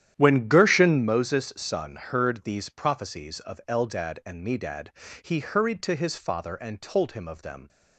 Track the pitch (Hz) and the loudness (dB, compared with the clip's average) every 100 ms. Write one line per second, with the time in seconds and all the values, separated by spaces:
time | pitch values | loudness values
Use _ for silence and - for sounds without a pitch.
0 | _ - 143 139 110 151 208 - 180 147 | _ 6 6 6 6 6 8 6 6 6
1 | 110 117 123 139 - - - 92 76 69 | 4 2 2 -2 -4 -10 -6 -6 -6 -12
2 | - 127 123 117 110 104 - - 151 139 | -4 0 0 -2 -6 -6 -6 -4 -2 -2
3 | 98 85 76 - - - - 117 120 104 | -8 -12 -12 -14 -14 -14 -4 -2 -2 -4
4 | 82 78 - 85 95 123 78 73 73 - | -6 -8 -12 -10 -6 -6 -6 -10 -14 -20
5 | - - - 165 - 202 226 220 - 156 | -20 -20 -6 -6 -2 0 0 -2 -4 -4
6 | 165 - - 85 85 90 117 107 - 196 | -4 -4 -6 -6 -6 -10 -10 -12 -2 -2
7 | 165 110 82 78 - 69 71 _ _ | -2 -6 -10 -12 -12 -14 -18 _ _